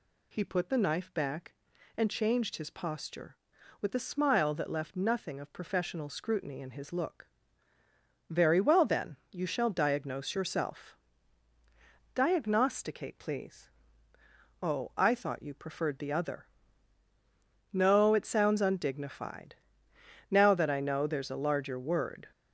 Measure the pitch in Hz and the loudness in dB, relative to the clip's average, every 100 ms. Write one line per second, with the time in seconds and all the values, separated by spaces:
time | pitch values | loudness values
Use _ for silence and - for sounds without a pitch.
0 | _ _ _ - 190 180 175 262 180 165 | _ _ _ -6 -2 -2 0 2 2 0
1 | 175 - 139 156 - _ _ _ - - | -2 -2 -2 -4 -10 _ _ _ -14 -2
2 | 226 - 214 247 226 - 156 - 170 156 | -2 0 0 0 -2 -6 -10 -6 -6 -6
3 | - - - _ _ _ - - 202 254 | -10 -12 -16 _ _ _ -20 -6 -4 -4
4 | - - 294 220 151 151 - 160 156 185 | -4 0 2 4 2 0 -4 -4 -4 -2
5 | 202 233 - 139 143 - 170 185 170 165 | -2 -2 -4 -10 -12 -12 -4 -4 -2 -8
6 | 147 - - 220 - 135 131 120 143 175 | -8 -8 -2 -2 -2 -8 -8 -10 -6 -4
7 | 160 _ - _ _ _ _ _ _ _ | -4 _ -20 _ _ _ _ _ _ _
8 | _ _ _ 170 160 170 208 349 262 131 | _ _ _ 2 4 4 6 4 4 0
9 | - - _ 175 180 - 240 180 147 143 | -2 -12 _ -6 -4 0 0 2 0 0
10 | 139 131 139 196 185 180 104 - - - | -2 -6 -4 -6 -4 -4 -4 -8 -20 -20
11 | _ _ _ _ _ _ _ _ - _ | _ _ _ _ _ _ _ _ -20 _
12 | _ - 285 359 220 208 262 - - - | _ 0 2 2 2 2 2 0 -10 -8
13 | 131 - - 139 - - - _ _ _ | -10 -8 -6 -6 -6 -18 -20 _ _ _
14 | _ _ - - _ _ 175 143 120 - | _ _ -20 -20 _ _ -2 -2 -4 2
15 | 196 240 160 120 143 143 156 - 156 139 | 4 4 -4 -6 -8 -10 -12 -4 -4 -2
16 | 143 151 165 - - _ _ _ _ _ | -2 -2 -2 -8 -14 _ _ _ _ _
17 | _ _ _ _ _ _ _ 185 185 202 | _ _ _ _ _ _ _ 2 6 6
18 | 214 214 - 220 208 214 196 190 143 135 | 6 4 2 2 4 4 2 0 -2 -4
19 | 139 - 110 - - - _ _ _ _ | -10 -8 -10 -10 -16 -20 _ _ _ _
20 | - - _ 196 202 180 151 139 139 139 | -20 -20 _ 6 6 6 2 0 0 0
21 | 147 147 135 135 147 143 135 127 127 170 | 0 -2 -4 -4 0 -2 -2 -6 -2 -2
22 | 123 - - _ _ | -2 -8 -18 _ _